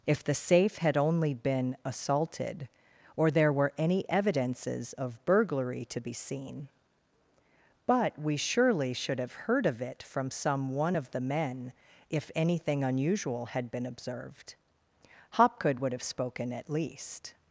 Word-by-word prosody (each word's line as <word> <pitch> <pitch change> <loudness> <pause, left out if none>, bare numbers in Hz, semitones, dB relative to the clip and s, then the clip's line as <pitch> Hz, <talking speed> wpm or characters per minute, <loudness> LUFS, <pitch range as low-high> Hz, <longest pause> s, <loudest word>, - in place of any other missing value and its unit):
If 150 -2 +2
the 145 - +1
safe 180 +8 +4
had 150 -3 +2
only 155 +1 +3
been 130 +1 -1
assaulted, 140 - -2 0.5
or 160 +3 +5
there 155 -2 +5
were 140 0 +2
any 175 +5 +1
evidences 125 - 0
of 125 -3 -7
burglary 145 - +2
to 120 - -7
be 120 0 -8
seen! 135 +3 -9 1.2
But 245 - +3
we 150 0 -1
surely 195 - +3
should 130 +2 -2
have 125 -1 -4
heard 245 +5 0
of 130 -7 +1
it 125 - -7
from 135 -1 -5
some 135 +2 -1
one 155 +6 +1
of 140 -6 -3
the 130 - -3
men, 130 -2 -3 0.4
if 155 -3 -3
anything 160 -3 +1
unusual 130 - 0
had 120 -1 -5
been 125 +1 -4
observed. 125 0 -10 0.8
Hopgood 230 - +4
would 135 -1 -1
have 125 - -6
spoken 125 -1 -4
at 125 - -10
least." 150 -2 -6
140 Hz, 145 wpm, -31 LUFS, 125-160 Hz, 1.2 s, or